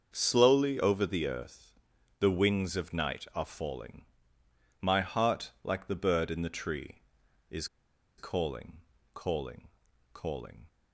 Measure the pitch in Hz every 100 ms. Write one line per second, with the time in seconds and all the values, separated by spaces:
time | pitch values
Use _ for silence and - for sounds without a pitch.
0 | _ - - 120 123 139 143 135 98 98
1 | 95 92 71 62 - - - _ _ _
2 | _ _ 101 90 101 101 92 90 80 85
3 | 73 - - 85 78 - 78 64 55 -
4 | - _ _ _ _ _ _ _ 95 95
5 | 95 117 117 - - _ - 95 - 90
6 | 98 85 82 82 82 - - 73 - -
7 | _ _ _ _ _ 82 - _ _ _
8 | _ _ - 90 80 62 - - _ _
9 | _ - 92 80 65 - - _ _ _
10 | _ - 82 69 50 50 - _ _